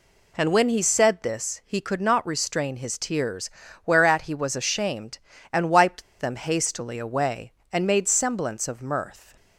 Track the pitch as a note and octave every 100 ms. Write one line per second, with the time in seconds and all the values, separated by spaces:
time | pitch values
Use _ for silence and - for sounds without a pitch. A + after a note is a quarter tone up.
0 | _ _ _ - D#3+ G3 A#3+ A3+ F#3 -
1 | A3 A3 A#2 A2 - - _ G3 - F#3+
2 | G#3 A#3+ F3+ D3+ - E3 C#3+ B2 B2+ -
3 | - D#3+ A#2+ F#2+ - - - - - E3
4 | E3 D#3 - D3 C#3 C3 - - G#3 A#2
5 | A2 - _ - - E3+ E3 F3 F3+ -
6 | _ _ B2+ B2 D#3 E3 - - A#2+ A#2+
7 | A#2 C3 C#3 A#2 A2 _ _ F3 F#3 G3+
8 | F#3+ - B3+ A3+ C#3 A2 - A#2 C3 C#3+
9 | - - - - _